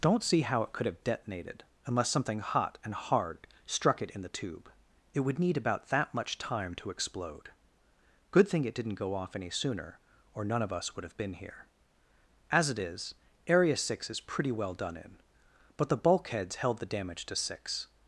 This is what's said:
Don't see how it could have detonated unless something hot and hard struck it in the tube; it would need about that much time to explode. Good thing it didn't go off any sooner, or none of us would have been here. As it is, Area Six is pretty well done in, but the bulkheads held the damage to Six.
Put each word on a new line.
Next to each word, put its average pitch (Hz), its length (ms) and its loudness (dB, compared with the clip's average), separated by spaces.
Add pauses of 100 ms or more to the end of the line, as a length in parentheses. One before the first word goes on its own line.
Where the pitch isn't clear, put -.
Don't 214 220 6
see 170 180 4
how 117 220 2
it - 100 -4
could - 140 -2
have 87 160 -4
detonated 92 600 -4 (220)
unless 120 240 2
something 113 300 0
hot - 440 0
and 107 100 -6
hard 98 520 0 (200)
struck - 360 2
it 107 100 -6
in 101 100 -8
the 90 80 -8
tube; - 400 -8 (440)
it 143 60 0
would 135 180 2
need 175 200 2
about 113 320 0
that 139 220 2
much - 280 -4
time 98 340 -2
to - 160 -6
explode. 87 640 -6 (800)
Good 196 160 8
thing 160 180 0
it 110 100 -4
didn't 113 200 -4
go 98 180 -4
off 95 220 -6
any 92 160 -6
sooner, 90 480 -4 (340)
or 110 100 -4
none 110 200 2
of 95 100 -2
us - 220 -6
would 92 80 -8
have 87 140 -12
been 98 160 -4
here. - 340 -14 (840)
As 151 200 4
it 110 100 -2
is, 92 360 -6 (340)
Area 170 260 6
Six - 340 -4
is - 120 -6
pretty 139 320 -2
well 104 200 -2
done 87 220 -4
in, 90 240 -16 (580)
but 147 120 0
the 143 80 4
bulkheads 117 600 2
held 120 220 0
the - 160 -6
damage 92 300 -6
to 101 100 -8
Six. - 540 -6 (180)